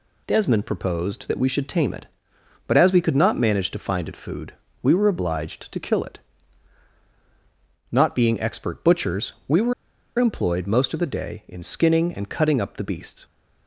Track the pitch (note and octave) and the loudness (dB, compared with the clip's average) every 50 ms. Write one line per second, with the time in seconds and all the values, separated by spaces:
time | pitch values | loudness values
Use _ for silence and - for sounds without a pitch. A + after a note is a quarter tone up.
0 | _ _ _ _ _ - G3+ A3 G3+ E3 A#2 G#2 - - G2+ - - F#2+ F2 E2+ | _ _ _ _ _ 0 0 2 4 4 2 2 2 -2 -4 -2 -2 -2 -2 0
1 | F2 G2 G2+ - - - - A2+ B2+ C3 - C#3+ C#3 - - F3 D3 G2 - - | -2 -4 -4 -6 -4 -4 -2 0 0 0 0 -2 -4 -2 -2 -2 0 0 -2 -8
2 | - - _ _ _ _ _ _ _ _ _ _ _ - A#2+ C3+ E3+ F#3 F#3+ F3+ | -12 -18 _ _ _ _ _ _ _ _ _ _ _ 2 4 6 6 6 4 4
3 | - E3+ C3 C#3 E3 G#3+ A#3+ - B2 A2 G#2 G2+ F#2 - - G2+ - - F#2+ F2+ | 2 4 2 4 2 2 2 2 2 2 2 0 -2 -2 -6 -6 -4 -2 -2 -2
4 | F2 F#2 F2 - - - E2+ D#2 D2+ - - _ _ _ _ _ - B2+ D#3+ F#3+ | -2 -6 -8 -10 -10 -8 -8 -8 -8 -10 -14 _ _ _ _ _ 2 2 4 4
5 | G#3 G#3 F3+ - F2+ E2+ D#2+ D#2 D#2 D#2 - - - - - F3+ - - A3 F3 | 4 0 0 0 -2 -2 -2 -2 -4 -6 -10 -14 -18 -10 -10 -10 -2 -2 -2 -2
6 | - - - - _ _ _ _ _ _ _ _ _ _ _ _ _ _ _ _ | -2 -4 -10 -18 _ _ _ _ _ _ _ _ _ _ _ _ _ _ _ _
7 | _ _ _ _ _ _ _ _ _ _ _ _ _ _ _ _ _ _ B2+ B2 | _ _ _ _ _ _ _ _ _ _ _ _ _ _ _ _ _ _ 2 2
8 | D#3 - - B2+ A#2+ A2+ A#2 - - A2+ - - - F#2+ E2 - _ E3 F3 - | 2 2 2 2 2 2 2 0 -2 -4 -6 -6 -8 -8 -8 0 _ 2 2 2
9 | - F#2+ E2+ G2 - - - _ _ - C#3+ F#3+ A#3 A#3+ A#3+ _ _ _ _ _ | 0 -4 -4 -4 -6 -8 -12 _ _ 0 0 2 2 0 -4 _ _ _ _ _
10 | _ _ _ B3 B3 A#3 - - A2 F2+ E2+ F2+ F2 G2 G#2 B2 C3 - - D#3 | _ _ _ 0 0 0 0 0 -2 0 0 -2 -2 0 0 0 0 0 -2 -4
11 | F3 C#3 - - D#2+ - F2 - _ - F#2 F2+ F2 - - - D#3+ E3 E3 E3 | -4 -4 -4 -6 -6 -6 -8 -12 _ -14 -12 -8 -8 -8 -2 2 2 2 4 2
12 | E3 E3+ - - G2+ - - - D#3 D3+ D3+ A#2+ G2+ - _ - G#2 - F#2 E2 | 0 0 -2 -6 -8 -6 -2 0 0 2 2 0 0 -2 _ -8 -6 -4 -6 -6
13 | - - - - - _ _ _ _ _ _ _ _ | -8 -14 -16 -16 -18 _ _ _ _ _ _ _ _